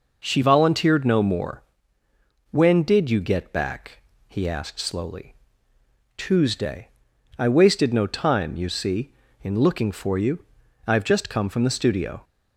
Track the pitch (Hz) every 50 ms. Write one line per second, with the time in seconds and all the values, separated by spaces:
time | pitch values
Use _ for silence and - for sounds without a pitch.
0 | _ _ _ _ - - - 143 123 139 139 147 160 160 160 - - 160 156 151
1 | 135 123 113 110 104 98 92 87 85 - - - _ _ _ _ _ _ _ _
2 | _ _ _ _ _ _ _ _ _ _ - 143 165 170 175 175 156 143 208 208
3 | 170 127 113 104 90 101 98 90 - _ - 82 73 65 64 - _ - - _
4 | _ _ _ _ _ _ - 101 92 85 82 76 73 - - - - - - 87
5 | 85 85 80 90 - - _ _ _ _ _ _ _ _ _ _ _ _ _ _
6 | _ _ _ - - - 190 185 156 120 101 - 104 78 67 - - _ _ _
7 | _ _ _ _ _ _ - - 127 120 120 156 185 202 190 - 151 123 117 113
8 | 104 98 - - - 160 135 104 85 78 73 80 90 90 - - - 101 92 104
9 | 135 _ _ _ _ _ _ _ - 98 98 107 135 180 165 - 117 104 95 -
10 | - 98 95 95 101 123 160 180 - _ _ _ _ _ _ _ - - 110 110
11 | 98 - 202 202 - - - 110 104 98 - 120 120 127 - - - 127 98 95
12 | 78 53 65 - _ _ _ _ _ _ _